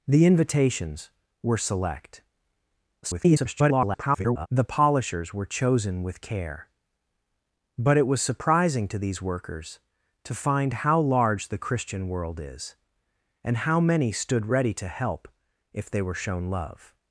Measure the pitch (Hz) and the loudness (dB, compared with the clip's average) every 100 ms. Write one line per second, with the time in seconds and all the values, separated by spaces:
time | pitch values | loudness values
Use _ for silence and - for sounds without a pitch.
0 | - 143 170 175 160 147 135 - 82 76 | 4 6 8 6 4 2 2 0 -6 -8
1 | - _ _ _ 117 110 - 95 90 76 | -14 _ _ _ -2 -2 0 -2 -2 -4
2 | - - _ _ _ _ _ _ _ _ | -14 -20 _ _ _ _ _ _ _ _
3 | - 87 175 151 127 - 147 131 101 98 | -8 2 4 4 2 2 4 4 2 0
4 | 139 143 117 120 85 127 120 - 147 143 | -2 0 0 -2 -2 -2 0 2 4 2
5 | - 87 85 101 98 - 127 127 104 90 | 0 -6 -6 -8 -8 -2 2 2 0 -4
6 | 90 - - 104 82 73 - _ _ _ | -6 -8 -8 -6 -6 -10 -16 _ _ _
7 | _ _ _ _ _ _ _ - 120 143 | _ _ _ _ _ _ _ -2 2 4
8 | 127 135 - 123 - 165 180 131 101 101 | 4 0 -2 -2 0 2 2 0 -4 -2
9 | 98 92 92 90 - 80 85 - _ _ | -4 -4 -4 -6 -8 -12 -12 -20 _ _
10 | _ _ - 120 147 139 139 120 147 165 | _ _ -12 -4 0 0 0 0 2 2
11 | 147 127 113 101 - 104 - 120 - 95 | 4 4 2 0 -4 -8 -4 -6 -6 -6
12 | 92 90 85 82 71 67 - _ _ _ | -4 -4 -6 -8 -12 -12 -16 _ _ _
13 | _ _ _ _ - 117 123 165 170 165 | _ _ _ _ -4 -2 0 2 2 2
14 | 120 - - 123 107 127 123 98 92 - | 0 -2 -2 -2 0 0 0 -2 -8 -6
15 | 120 80 - _ _ _ _ 104 - 107 | -6 -6 -12 _ _ _ _ -12 -6 -4
16 | 92 90 - 90 90 92 78 - - _ | -4 -4 -4 -4 -2 -4 -6 -12 -20 _
17 | _ | _